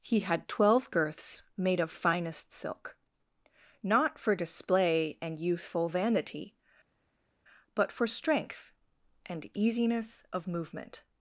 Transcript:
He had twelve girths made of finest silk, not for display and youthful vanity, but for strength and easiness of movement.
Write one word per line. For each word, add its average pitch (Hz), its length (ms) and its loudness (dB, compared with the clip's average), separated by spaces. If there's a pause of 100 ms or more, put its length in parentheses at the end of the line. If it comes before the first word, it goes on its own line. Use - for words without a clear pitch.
He 220 200 2
had 170 260 -2
twelve 220 420 4
girths - 540 -2 (120)
made 185 240 0
of 160 120 -2
finest 170 600 -2
silk, - 460 -10 (840)
not 247 340 2
for 202 200 2
display 170 840 2
and 160 200 -6
youthful 170 480 0
vanity, 180 680 -2 (1200)
but - 160 2
for - 160 -2
strength - 680 -2 (540)
and 170 280 -8
easiness 233 800 0
of 185 160 -4
movement. - 560 -8 (160)